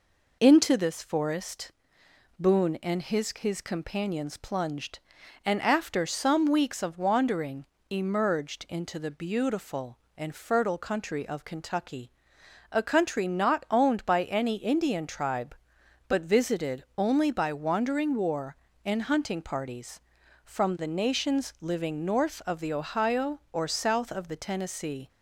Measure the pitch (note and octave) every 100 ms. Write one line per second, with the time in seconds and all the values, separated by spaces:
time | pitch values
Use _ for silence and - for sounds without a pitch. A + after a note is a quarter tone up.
0 | _ _ _ _ B3 D#4 - B3 E3+ -
1 | - D#3+ D3+ E3 - - - _ _ _
2 | _ _ _ - F3+ F#3+ F3 D#3+ F3 F3
3 | - G#3+ G#3+ - G#3+ G3 - E3+ D#3+ G3+
4 | G3+ D#3+ D3 - - G3 D#3+ D3 - -
5 | _ - - - G3+ G3+ A3 C4+ - F#3+
6 | E3 - C4+ D#4 D4+ D4+ C#4 - F3+ E3+
7 | F#3+ A3+ C4 F3+ D3 C3+ C#3 _ _ G3
8 | F#3+ G#3 G#3+ D#3+ D3 - - E3+ E3+ E3
9 | D#3 D3 E3+ A3 C4 G#3 - C#3+ B2+ A#2+
10 | _ - D#3 - - A#3 G#3 F3 - G#3+
11 | - D3 - D3 - D#3+ - F3 - C#3
12 | A#2+ _ _ _ - - - A3+ A3 D#4
13 | E4+ - F#3 F3+ G#3 G#3 - A3+ C4+ A3
14 | - F3+ F3+ G#3 A#3 A3 G3+ D#4 E4 F3+
15 | D#3 - C#3 B2+ B2 - _ _ _ _
16 | _ F#3 E3 A3 A#3+ G3 D3 C3 - -
17 | G#3 C#4 D4+ A#3 D#3 D3 D#3 F3+ B3 C#4+
18 | D4+ B3 F3+ D3 C3+ - _ _ G3+ G#3+
19 | A3 D4+ D4 E3+ - C#3 C3+ B2 B2 -
20 | _ _ _ - _ - F#3+ F3 D#3 E3+
21 | A3+ C4 C#4+ C#4 C4 - E3 E3+ D#3+ D3+
22 | E3+ A3+ D#4 - - D#3+ D#3+ D3 D#3 A3
23 | A3 B3 C#4 D4 _ E3 D#3+ - A3 A3+
24 | A#3+ F#3+ E3+ D#3 - F#3+ F#3 - D#3+ C3+
25 | C3+ _